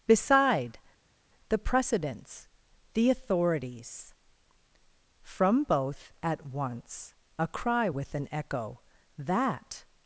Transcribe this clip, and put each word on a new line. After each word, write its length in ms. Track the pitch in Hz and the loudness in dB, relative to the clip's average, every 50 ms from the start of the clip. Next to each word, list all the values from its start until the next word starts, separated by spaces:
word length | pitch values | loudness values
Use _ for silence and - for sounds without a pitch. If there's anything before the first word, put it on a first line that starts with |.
| _ | _
"Beside, 720 | - 226 214 - - 277 269 277 269 208 147 123 120 110 - _ - _ _ _ _ _ _ _ _ _ _ _ | 6 4 4 6 4 4 6 6 4 2 0 -2 -6 -10 -16 _ -20 _ _ _ _ _ _ _ _ _ _ _
the 100 | _ 220 | _ -2
precedents, 880 | 214 - - - 262 254 - - 190 156 143 127 - - - - - - _ _ _ _ _ _ _ _ _ _ | 0 0 2 2 2 2 2 0 0 0 -4 -6 -8 -14 -18 -20 -20 -20 _ _ _ _ _ _ _ _ _ _
the 160 | 220 226 254 | 2 4 4
authorities!" 1040 | 254 - - - 196 175 175 175 165 147 131 123 123 117 117 - - - - - - _ _ _ _ _ _ _ _ _ _ _ _ _ _ _ _ _ _ _ _ _ | 4 2 0 0 2 2 4 2 2 0 -4 -8 -12 -12 -16 -16 -16 -18 -18 -20 -20 _ _ _ _ _ _ _ _ _ _ _ _ _ _ _ _ _ _ _ _ _
From 420 | - - - - 190 190 226 277 294 | -20 -20 -2 0 2 4 4 2 2
both 480 | - 170 139 135 135 143 - - - - _ | 2 0 0 0 -2 -6 -10 -16 -20 -16 _
at 240 | - 165 160 - 156 | -4 -4 -4 -4 -8
once 680 | 143 123 143 139 127 120 117 - - - - - - _ _ _ _ _ | -10 -6 -6 -4 -4 -6 -10 -14 -14 -16 -16 -16 -18 _ _ _ _ _
a 100 | - 160 | -4 -4
cry 420 | - - - - 240 240 240 233 185 | -4 -4 -4 -2 0 0 2 0 0
with 260 | 139 135 139 - - | -2 -4 -6 -4 -6
an 140 | 147 143 - | -6 -6 -4
echo, 520 | - 151 143 _ - 127 110 107 123 - _ _ _ _ _ _ _ | -6 -8 -6 _ -6 -6 -4 -8 -12 -16 _ _ _ _ _ _ _
that! 680 | - 139 139 180 220 269 247 151 - - _ - - - _ _ _ _ | -10 -4 -2 0 0 0 0 -2 -6 -8 _ -16 -16 -16 _ _ _ _